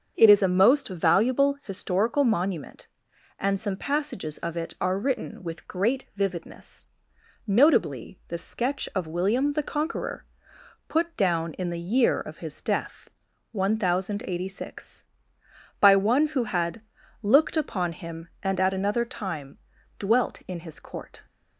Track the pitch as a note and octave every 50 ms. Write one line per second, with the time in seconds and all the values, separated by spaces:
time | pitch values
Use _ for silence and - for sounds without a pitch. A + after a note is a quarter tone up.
0 | _ _ _ - A#3 G#3+ G#3 G3+ G3+ F3+ F3+ F3+ F#3+ A#3 D4 C#4+ - - F#3 E3
1 | F3+ E3 E3 F#3+ A3+ B3 B3 C4 C#4 C#4+ C#4 C#4 _ - F#3+ - - - F3+ F#3
2 | G#3+ A#3+ - C#4+ C#4 A#3+ G#3+ F3 F#3 G3+ F#3+ D#3 C3 - - - - _ _ _
3 | _ _ _ _ _ _ _ - - G3 G3 G3 - G#3 F#3+ G3 - - C#4 D#4
4 | D4 - A#3 F#3 - D#3 D3 - - E3+ D#3 E3+ E3 - - _ F#3+ F#3 F#3 G3
5 | G#3 C#4 - - D#3+ D3 - - F3 E3 E3 - _ - - F3+ F#3+ A#3 C4+ -
6 | - _ _ G3 G3 F#3+ F3 E3+ - - - - - - - - - _ _ _
7 | _ _ _ _ _ _ _ _ _ - F#3+ G#3+ C#4 E4 D4+ G#3 - D3+ C#3+ A#2+
8 | - - F3+ _ _ _ F3 E3+ - - - - A#3 C4+ C#4+ - - - _ F#3+
9 | E3 D#3+ D#3+ F3 F3+ G3+ A3 B3+ C#4 D4 C#4+ D4+ D4 - - D4 D#4 D#4+ - F#3+
10 | - - - - _ _ _ _ _ - - - - - - _ _ _ - D#4
11 | E4 E4 _ - G3 F3 E3+ E3 E3 E3+ - - F3+ F3 E3+ E3+ E3+ F3 A3 C4
12 | B3+ F3+ D3 - - - D#3+ - - D#3 - - - - G3+ D3 - - - -
13 | - - _ _ _ _ _ _ _ _ - G#3 F#3 G3 A3 A3 G#3+ F3+ F3 F#3
14 | F#3+ - G#3 G3+ - - F3+ E3+ F#3 F#3+ - - - - - - - - - -
15 | - _ _ _ _ _ _ _ _ _ - - - _ _ _ - G3+ G3 G3
16 | F#3+ G#3+ A#3+ C#4+ D#4 D4 - C4+ A#3 G#3+ - F3 E3+ E3+ E3 G#3+ _ _ _ _
17 | - - _ _ - G3+ A3+ D4+ D#4 - - D#4 D4 - - G3 F3 E3+ E3 -
18 | - E3+ E3 E3 E3+ - _ _ - G3 G3 - F#3 F#3+ G3 F#3 F#3+ G3+ G#3+ A#3+
19 | A#3 A#3 - - G#3+ F#3+ E3+ D3 C#3 C3+ - _ _ _ _ _ _ _ _ _
20 | G3+ F#3+ A3+ B3 G3 - - - - - F3+ E3+ D#3 E3+ D3+ - - - - D#3
21 | - - - - - _ _ _ _ _ _